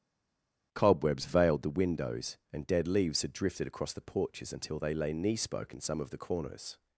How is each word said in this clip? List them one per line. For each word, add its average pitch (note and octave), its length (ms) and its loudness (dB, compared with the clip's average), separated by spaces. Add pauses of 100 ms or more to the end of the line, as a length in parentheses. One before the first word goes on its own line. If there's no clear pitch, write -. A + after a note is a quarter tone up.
(720)
Cobwebs D2+ 520 4
veiled E2 380 6
the D#2 60 -2
windows, C#2+ 680 -2 (160)
and D2 120 -6
dead F2 220 2
leaves F2+ 360 2
had C#2 100 -6
drifted F2 340 -2
across - 260 -6
the - 80 -10
porches - 520 -4
until D2+ 280 -8
they D#2 140 -2
lay D#2 200 -2
knee F#2+ 220 0
spoke - 380 -6
in B1+ 80 -14
some D#2 180 -4
of C#2 120 -6
the D2 60 -10
corners. D2 640 -6 (180)